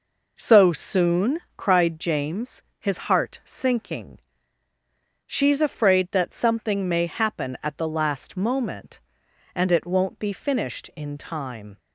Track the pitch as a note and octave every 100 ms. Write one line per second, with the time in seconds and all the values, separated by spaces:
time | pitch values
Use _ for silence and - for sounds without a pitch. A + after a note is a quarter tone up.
0 | _ _ _ - - G#3+ F#3 D#3+ - F#3+
1 | F3 F3 G#3 D#4+ _ - - F3+ E3+ D#3+
2 | - D3+ C#3+ F3+ A#3+ - _ _ G3+ F#3
3 | - F#3 B2+ - - - C4 A#3+ - C3
4 | E2 C2 _ _ _ _ _ _ _ _
5 | _ _ _ - C#4+ C#4+ D4 - G#3 F#3
6 | F3+ F#3+ F3 - A#3 A3+ - G3+ F#3 E3+
7 | E3+ - A3 - C3 B2+ D3+ - D#3+ D#3
8 | D#3 C#3 - F#3 G#3 C4+ A3+ G#2 - -
9 | _ _ _ _ _ - F3+ E3+ F3 F#3
10 | F#3 - G#3 G3 - C4 C3 - - -
11 | D3 D3 - D#3+ C3+ A#2 G#2 G2 _